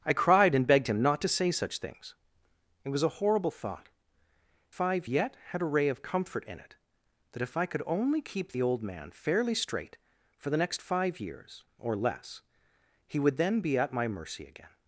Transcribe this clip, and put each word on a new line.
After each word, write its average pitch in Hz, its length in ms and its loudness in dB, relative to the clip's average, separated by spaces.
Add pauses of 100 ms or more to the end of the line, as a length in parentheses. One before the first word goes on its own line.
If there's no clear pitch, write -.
I 160 100 0
cried 185 420 6
and 131 100 4
begged 139 220 6
him 107 140 2
not 147 200 4
to 190 60 -2
say 180 240 0
such - 260 -4
things. - 380 -12 (680)
It 139 60 -6
was 139 140 0
a - 160 0
horrible 202 320 2
thought, - 380 -10 (800)
five 180 380 -2
yet 156 300 -2 (140)
had 180 100 -4
a 160 100 -2
ray 143 180 4
of 127 120 -4
comfort - 440 -4
in 87 140 -12
it, - 180 -20 (560)
that - 100 -6
if 123 140 -6
I 180 100 -2
could 151 180 -6
only 269 380 0
keep - 300 -8
the 123 120 -4
old 123 220 0
man 87 260 -8
fairly 220 460 -2
straight - 420 -6 (400)
for 139 140 -6
the 151 60 0
next 170 240 -2
five 185 380 -2
years, - 440 -12 (160)
or 113 160 -2
less, - 460 -4 (680)
he 151 100 -4
would 143 200 4
then 196 220 0
be 151 160 0
at 127 180 0
my 120 140 0
mercy 82 380 -8
again. - 280 -20 (140)